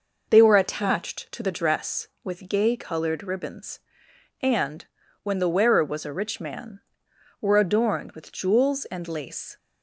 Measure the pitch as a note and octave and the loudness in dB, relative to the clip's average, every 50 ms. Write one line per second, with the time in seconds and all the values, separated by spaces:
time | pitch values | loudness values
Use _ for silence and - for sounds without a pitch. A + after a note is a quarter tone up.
0 | _ _ _ _ _ _ A3+ A3 A3+ A3 G#3+ G3 F#3 - - - G#3 G3 G#3+ F3 | _ _ _ _ _ _ 8 8 10 10 8 6 4 2 -4 -4 -2 0 0 -2
1 | - - - - - _ - - F3 F#3+ E3+ - E3+ D#3 D#3 - - - - - | -4 -10 -12 -12 -14 _ -12 -4 -4 -4 -4 0 0 0 0 0 -4 -8 -8 -8
2 | - _ _ _ _ F#3 F3+ - F#3+ F#3 - G3 G#3 A3+ A#3+ A#3 - - E3 D#3+ | -10 _ _ _ _ -8 -8 -8 -6 -4 0 2 2 2 0 -2 -6 -4 -4 -2
3 | E3 D#3+ D#3+ D3+ - F3 F#3 F3+ E3 B2 E2+ E3 - - - - _ _ _ _ | 0 -2 -2 -4 -4 -8 -6 -6 -6 -10 -10 -12 -14 -16 -16 -18 _ _ _ _
4 | _ _ _ _ _ _ _ _ - C4 B3+ F#3+ D3 C#3 D3+ - - _ _ _ | _ _ _ _ _ _ _ _ -2 0 0 0 -2 -4 -6 -14 -16 _ _ _
5 | _ _ _ _ _ G3+ G3+ F#3+ F3+ F3 E3 F#3 G#3+ A#3+ A3+ F3+ D#3 B2+ D3 D3+ | _ _ _ _ _ -4 0 0 0 2 2 2 4 4 4 4 2 0 -2 -6
6 | - D3+ C#3+ E3+ G#3 - - - F3+ D3 C3+ - - - F#3+ G3+ _ _ _ _ | -6 -6 -6 -6 -6 -6 -6 -8 -8 -8 -8 -10 -12 -14 -16 -18 _ _ _ _
7 | _ _ _ _ _ _ _ _ - G3 G#3 G#3 G3+ E3+ G#3 G#3+ A#3+ A3+ F3 D3 | _ _ _ _ _ _ _ _ 0 2 4 4 4 2 2 2 2 0 -2 -2
8 | - F3+ - F3+ - - - - - F#3 G#3 A#3+ C4 C#4 C#4+ C4 - - F#3+ F3 | -6 -10 -14 -16 -18 -14 -12 -6 0 2 4 4 4 2 0 -4 -6 -8 -8 -8
9 | E3+ E3+ E3 D#3 C3+ - - - - - - _ _ _ _ _ | -6 -6 -6 -6 -8 -8 -12 -14 -14 -16 -20 _ _ _ _ _